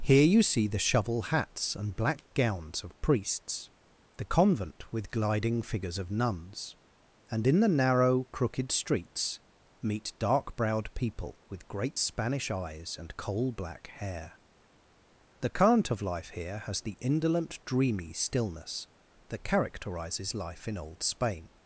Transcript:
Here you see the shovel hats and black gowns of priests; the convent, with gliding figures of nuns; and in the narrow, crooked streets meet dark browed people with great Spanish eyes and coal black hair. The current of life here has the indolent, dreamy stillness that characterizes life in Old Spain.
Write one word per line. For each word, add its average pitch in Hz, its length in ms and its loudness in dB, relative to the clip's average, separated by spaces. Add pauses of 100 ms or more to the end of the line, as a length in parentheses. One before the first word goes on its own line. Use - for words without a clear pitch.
Here 139 220 8
you 202 160 8
see 113 260 2
the 104 120 -2
shovel 117 420 2
hats - 540 -2
and 101 200 -4
black 117 280 0 (100)
gowns 92 500 -2
of - 180 -16
priests; - 680 -2 (460)
the - 80 -8
convent, 143 720 2
with 110 180 -4
gliding 107 500 0
figures 95 360 -4
of 90 120 -6
nuns; 101 680 -4 (520)
and 113 160 0
in 147 140 6
the 226 80 6
narrow, 127 560 4
crooked - 480 -2
streets - 680 -2 (420)
meet 107 360 -2
dark 117 380 0
browed 110 380 0
people - 560 -4
with - 180 -12
great 107 320 -4
Spanish 120 540 -4
eyes 85 440 -6
and 85 200 -12
coal 117 360 -2
black 85 360 -10
hair. 87 500 -8 (1040)
The 123 80 0
current 220 420 4
of 104 120 0
life 87 260 -4
here 90 380 -8
has - 160 -6
the 104 180 -8
indolent, 160 640 -2
dreamy 110 480 0
stillness - 760 -4 (400)
that - 160 -10
characterizes 95 920 -2
life 87 340 -8
in 104 80 -4
Old 80 260 -10
Spain. 90 460 -4 (160)